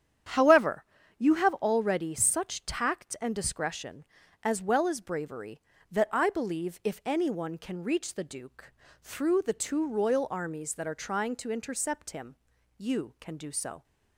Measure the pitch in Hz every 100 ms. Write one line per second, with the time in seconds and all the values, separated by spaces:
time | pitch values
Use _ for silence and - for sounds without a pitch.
0 | _ _ - 262 269 320 175 - _ _
1 | _ _ 254 311 381 - 214 226 208 185
2 | 160 156 - 320 392 - - - 247 349
3 | - - 233 202 - - 160 - 127 98
4 | - - _ _ 220 214 190 247 359 277
5 | 185 165 147 131 107 110 _ _ _ 180
6 | 214 233 370 349 220 165 175 - 208 -
7 | 247 311 339 175 165 165 - 180 180 330
8 | - - 160 135 123 - - _ - -
9 | - - 302 370 392 - - 294 311 214
10 | 214 262 277 185 170 156 151 - 160 156
11 | - 196 220 247 233 226 247 254 - 294
12 | - 151 123 135 _ _ _ _ 208 254
13 | 120 _ - 156 151 - - - _ _
14 | _